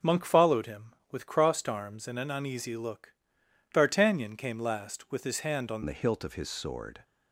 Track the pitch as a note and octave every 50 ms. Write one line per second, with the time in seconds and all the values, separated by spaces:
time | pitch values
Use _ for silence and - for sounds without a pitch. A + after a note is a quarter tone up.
0 | - D#3+ E3+ F3 - - - E3 E3+ E3+ C#3+ A2+ G#2 A2+ G#2+ G#2 A2 A2+ _ _
1 | _ _ - B2+ - - - D#3+ D#3 D#3+ D#3 - - - A2+ G#2 G2+ G2+ G#2 A2
2 | - C3+ A#2+ B2 B2+ D3 C#3+ C#3 C#3+ C#3 B2+ A#2+ - B2+ A#2 A2+ A2+ A#2 G#2 _
3 | - - _ _ _ _ _ _ _ _ _ _ _ _ - E3 D3 - - -
4 | G3+ A3 G3+ D3+ A#2 G#2 G#2 - - B2+ A2+ A2+ A#2 A#2 A2 G#2 G2+ G#2 - -
5 | - _ C#3 C3 - C3+ A#2 - - D#3 D3+ C#3 B2 A2 A2 A2 G#2+ D2 C#2 -
6 | - A#2+ A2 - - D2+ - F#2 D2 - - - - D2 B1+ A#1+ G#1+ G#1+ - -
7 | - _ _ _ _ _